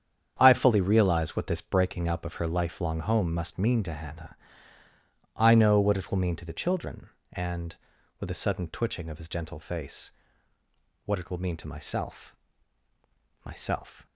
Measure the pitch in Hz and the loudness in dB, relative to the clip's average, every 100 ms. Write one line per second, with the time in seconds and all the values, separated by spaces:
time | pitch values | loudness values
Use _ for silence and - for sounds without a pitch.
0 | _ _ _ - 131 127 131 107 92 110 | _ _ _ 4 6 8 4 4 4 4
1 | 98 85 80 - - 85 _ 95 92 - | 4 2 0 -4 -4 -6 _ 0 2 0
2 | 85 85 - - 82 85 85 - 85 80 | -2 -2 -6 -4 -2 0 -2 -2 -4 -2
3 | 95 113 87 85 82 - 110 120 92 76 | 0 0 0 -2 -4 -2 0 0 -2 -6
4 | 78 80 80 - _ - - - _ _ | -8 -10 -14 -18 _ -20 -20 -20 _ _
5 | _ _ _ - 113 113 107 104 101 98 | _ _ _ 2 6 8 8 6 4 2
6 | - 98 90 82 82 - 180 185 76 - | 0 0 0 -2 -6 -4 -2 -2 -4 -10
7 | - _ _ - 90 87 85 - _ _ | -16 _ _ -6 -4 -4 -6 -10 _ _
8 | _ _ 90 92 107 95 85 - 113 - | _ _ -6 -2 0 -2 -4 -4 -4 -4
9 | 80 78 80 85 82 76 - 85 71 - | -8 -8 -6 -6 -6 -10 -6 -6 -6 -8
10 | - _ _ _ _ _ _ _ _ _ | -10 _ _ _ _ _ _ _ _ _
11 | - 98 87 87 90 82 76 76 - 113 | -4 -4 -2 -4 -4 -4 -8 -8 -6 -4
12 | 80 - - _ _ _ _ _ _ _ | -6 -12 -20 _ _ _ _ _ _ _
13 | _ _ _ _ - 82 - 85 - - | _ _ _ _ -14 -8 -4 -4 -6 -20
14 | _ | _